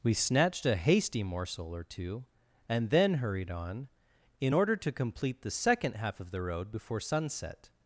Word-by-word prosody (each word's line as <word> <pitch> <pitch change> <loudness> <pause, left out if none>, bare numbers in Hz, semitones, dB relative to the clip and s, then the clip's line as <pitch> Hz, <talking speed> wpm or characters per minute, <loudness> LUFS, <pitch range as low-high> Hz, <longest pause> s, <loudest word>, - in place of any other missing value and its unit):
We 115 -2 +3
snatched 160 +9 +4
a 125 -4 +5
hasty 130 - +3
morsel 90 -2 -6
or 85 - -8
two, 95 +7 -8 0.4
and 115 -1 0
then 185 +3 +6
hurried 100 - -3
on, 90 +10 -8 0.5
in 135 +1 +2
order 205 +7 +5
to 150 -7 -3
complete 130 +1 -3
the - - -6
second 230 - +2
half 105 -2 -5
of 90 -2 -12
the 95 -2 -5
road 90 +3 -5
before 110 0 -6
sunset. 155 -1 -4
115 Hz, 175 wpm, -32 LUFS, 95-150 Hz, 0.5 s, then